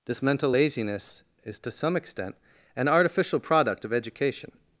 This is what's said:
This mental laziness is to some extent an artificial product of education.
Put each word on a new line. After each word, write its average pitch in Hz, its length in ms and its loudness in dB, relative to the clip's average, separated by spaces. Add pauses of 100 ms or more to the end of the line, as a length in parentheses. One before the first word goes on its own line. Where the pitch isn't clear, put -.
This - 180 -4
mental 135 300 2
laziness 120 720 0 (200)
is 107 180 -12
to 117 100 -8
some 170 260 -2
extent - 380 -8 (400)
an 131 140 0
artificial 165 520 2
product 131 440 2
of 110 80 -4
education. 120 600 -4 (280)